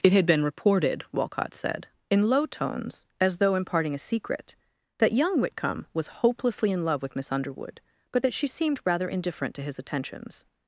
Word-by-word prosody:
It 190 Hz, -, +9 dB
had 195 Hz, -3 st, +7 dB
been 160 Hz, -3 st, +5 dB
reported, 190 Hz, +7 st, +2 dB
Walcott -, -, -2 dB
said, -, -, -4 dB, 0.2 s
in 205 Hz, +1 st, +5 dB
low 275 Hz, +6 st, +4 dB
tones, -, -, -5 dB
as 185 Hz, -1 st, +3 dB
though 195 Hz, +1 st, +4 dB
imparting 170 Hz, -5 st, 0 dB
a 140 Hz, -, -4 dB
secret, 230 Hz, +9 st, -4 dB, 0.4 s
that 220 Hz, -, +5 dB
young 305 Hz, -, +3 dB
Whitcomb -, -, -2 dB
was 160 Hz, -2 st, -5 dB
hopelessly 235 Hz, -3 st, +2 dB
in 180 Hz, -3 st, -1 dB
love 150 Hz, -4 st, 0 dB
with 135 Hz, -, -6 dB
Miss 135 Hz, 0 st, -5 dB
Underwood, 135 Hz, 0 st, -5 dB, 0.3 s
but 250 Hz, -, +1 dB
that 260 Hz, -1 st, +2 dB
she 290 Hz, -, 0 dB
seemed 295 Hz, +1 st, 0 dB
rather 180 Hz, 0 st, +1 dB
indifferent 180 Hz, -3 st, -3 dB
to 140 Hz, -, -7 dB
his 140 Hz, -2 st, -7 dB
attentions. 135 Hz, +1 st, -7 dB
185 Hz, 185 wpm, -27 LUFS, 150-230 Hz, 0.4 s, It